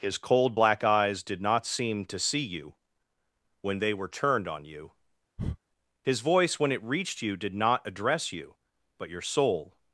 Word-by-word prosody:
His 100 - -2
cold 125 -2 +3
black 110 -1 +4
eyes 100 -3 +4
did 95 -1 -7
not 115 +3 +2
seem 110 -4 -2
to 95 - -9
see 145 +10 +1
you, 90 -8 -10 0.9
when 100 0 -3
they 105 +1 +1
were 95 -2 -6
turned 105 0 0
on 75 -2 -7
you. 75 0 -16 1.1
His 130 -4 +1
voice, 175 +4 +3
when 145 -2 +2
it 130 - -2
reached 150 +6 -3
you, 105 -3 -2
did 100 +1 -6
not 115 +4 +3
address 100 -1 -1
you, - - -11 0.5
but - - -9
your - - -10
soul. - - 0
105 Hz, 175 wpm, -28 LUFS, 100-125 Hz, 1.1 s, black